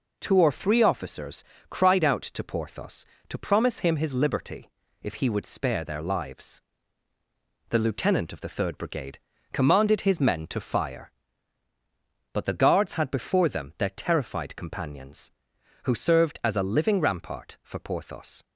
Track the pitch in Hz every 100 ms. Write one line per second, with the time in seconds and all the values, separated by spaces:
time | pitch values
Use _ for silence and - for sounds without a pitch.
0 | _ _ - 190 160 - 190 233 214 131
1 | 87 - 71 - - - _ - 185 190
2 | 156 110 - - - 85 76 - - -
3 | - _ _ - - 208 240 - 175 156
4 | 151 127 143 110 - 76 - _ _ _
5 | 104 - 127 104 - - 131 98 80 76
6 | 82 95 - - - - _ _ _ _
7 | _ _ _ _ _ _ _ 117 110 104
8 | 196 160 82 82 95 - 90 78 82 80
9 | 69 - _ _ _ - 135 190 214 214
10 | 196 180 127 82 78 110 - 98 76 65
11 | - _ _ _ _ _ _ _ _ _
12 | _ _ _ 104 - 90 135 180 202 -
13 | 147 127 - 185 170 80 69 - 98 -
14 | - 165 123 95 71 - 87 - 80 71
15 | 67 69 - _ _ _ _ _ - 120
16 | - 165 165 - 113 101 95 117 160 202
17 | 143 87 - 69 - - _ - - 85
18 | - 58 - - _